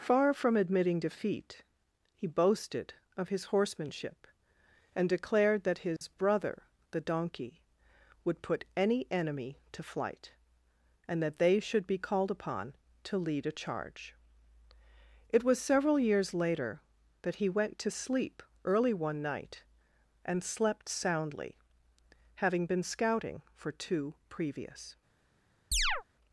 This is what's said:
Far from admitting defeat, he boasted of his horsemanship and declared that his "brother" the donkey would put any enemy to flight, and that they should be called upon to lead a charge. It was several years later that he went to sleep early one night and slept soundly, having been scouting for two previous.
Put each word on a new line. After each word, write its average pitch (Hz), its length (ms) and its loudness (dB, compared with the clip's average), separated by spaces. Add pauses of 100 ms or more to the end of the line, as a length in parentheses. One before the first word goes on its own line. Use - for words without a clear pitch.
Far 277 320 4
from 233 240 2
admitting 180 420 4
defeat, - 640 -4 (520)
he - 100 -6
boasted 170 680 2 (240)
of 180 100 -2
his 196 160 -4
horsemanship - 800 -2 (720)
and 180 140 2
declared 208 540 4
that 175 160 0
his 165 280 -4
"brother" 196 560 0 (280)
the 160 100 -2
donkey 165 600 -4 (640)
would 170 180 0
put - 220 0 (140)
any 226 340 2
enemy 147 480 -2 (140)
to 160 100 -12
flight, - 480 -6 (760)
and 170 160 -2
that 151 140 -2
they 180 240 6
should 208 260 0
be 190 120 0
called 190 340 0
upon 127 440 -6 (280)
to 202 140 -4
lead 156 280 -2
a 151 60 -2
charge. - 640 -8 (1120)
It 233 160 2
was 247 160 4
several 285 400 2
years 202 340 2
later 165 460 -2 (440)
that 175 120 -4
he 202 140 0
went 208 300 -2
to 208 100 -2
sleep - 520 -4 (220)
early 226 300 2
one 151 280 -2
night 143 420 -6 (600)
and 180 180 -2
slept - 460 -2
soundly, 156 680 -4 (800)
having 175 300 0
been 180 180 0
scouting 226 580 -2 (120)
for - 160 -8
two 147 440 -4 (160)
previous. - 680 -8 (1400)